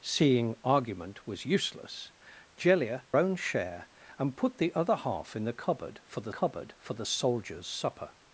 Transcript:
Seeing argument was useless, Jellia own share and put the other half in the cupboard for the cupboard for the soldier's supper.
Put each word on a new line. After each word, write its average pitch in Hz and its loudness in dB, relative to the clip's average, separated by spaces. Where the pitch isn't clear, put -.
Seeing 120 4
argument 113 0
was 101 -8
useless, - -2
Jellia 139 4
own 185 4
share 90 -4
and 139 0
put 254 0
the 170 2
other 180 2
half 95 -4
in 110 -2
the 120 -2
cupboard - -4
for - -8
the 107 -8
cupboard - -4
for - -10
the 110 -6
soldier's 120 0
supper. - -6